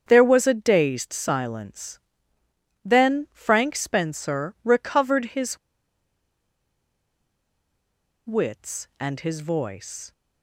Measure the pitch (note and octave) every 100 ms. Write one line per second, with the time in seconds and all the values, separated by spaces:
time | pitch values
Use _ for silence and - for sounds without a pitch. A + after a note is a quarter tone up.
0 | _ A#3+ B3 B3+ C4 A3+ A#3+ F#3+ D3 B2+
1 | - - - C#3 B2 A2+ G2+ - - -
2 | _ _ _ _ _ _ _ _ G3 A#3+
3 | C4 C#4+ D4 _ - G#3+ C#4 - - G#3
4 | E3 D3 - C#3 D3+ - A3 A#3+ - D4
5 | C4+ C#4 A#3+ C4+ B3+ - _ _ _ _
6 | _ _ _ _ _ _ _ _ _ _
7 | _ _ _ _ _ _ _ _ _ _
8 | _ _ - A3 C3 G#2+ - - - _
9 | C#3 C#3 E3 D#3+ D3+ E3 A2+ G2+ - -
10 | - _ _ _